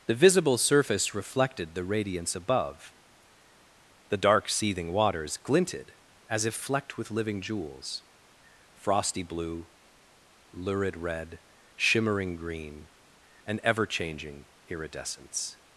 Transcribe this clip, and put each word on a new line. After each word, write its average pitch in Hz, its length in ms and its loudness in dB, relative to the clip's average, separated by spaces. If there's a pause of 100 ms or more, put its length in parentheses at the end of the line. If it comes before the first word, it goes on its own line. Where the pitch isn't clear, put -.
The 113 80 2
visible 156 420 8
surface 135 560 4
reflected 98 640 -2
the 92 80 -4
radiance 95 520 -2
above; 87 600 -2 (1120)
the 104 80 2
dark 101 320 4
seething 90 420 -2
waters 87 460 0
glinted 135 560 -2 (340)
as 110 160 -2
if 110 120 -2
flecked - 420 -4
with 113 140 -8
living 107 280 -2
jewels, 90 640 -8 (720)
frosty 101 480 0
blue, 82 480 -6 (800)
lurid 98 440 -2
red, 82 460 -6 (340)
shimmering 101 600 2
green, 78 540 -10 (580)
an 107 160 -4
ever 113 240 2
changing 76 640 -8 (160)
iridescence. 76 920 -8 (200)